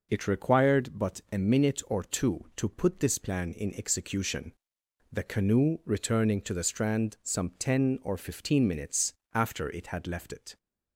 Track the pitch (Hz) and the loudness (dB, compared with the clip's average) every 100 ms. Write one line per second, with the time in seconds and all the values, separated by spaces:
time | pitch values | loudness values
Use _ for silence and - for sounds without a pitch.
0 | _ 104 - 98 - 127 139 139 127 101 | _ -4 0 -2 4 4 6 4 0 -4
1 | 98 - _ 101 95 131 143 - - 104 | -4 -4 _ 0 4 4 4 0 -4 -4
2 | - - 131 85 - - 113 - 180 - | -2 0 0 0 -8 -6 -6 0 -2 2
3 | 127 - - 92 87 - 104 98 - - | 0 0 -2 -2 -4 -4 -4 -4 -4 -4
4 | - 98 95 71 80 _ _ _ _ _ | -2 -4 -2 -6 -8 _ _ _ _ _
5 | _ - - - 98 117 147 160 - 104 | _ -8 -4 0 4 4 4 0 -2 -2
6 | - 113 110 101 - 90 85 - 107 110 | 0 2 2 2 -2 -4 -4 -2 0 0
7 | 110 - - - 90 - 131 131 135 131 | -2 -4 -6 -2 -2 -4 0 2 2 0
8 | - 92 - - - 147 110 78 71 - | -4 -6 -6 -10 0 4 4 2 -4 -2
9 | - _ _ 113 113 - 80 87 - 90 | -2 _ _ -2 -2 -2 -6 -6 -8 -6
10 | 90 87 - - - - _ _ _ | -4 -8 -8 -14 -14 -20 _ _ _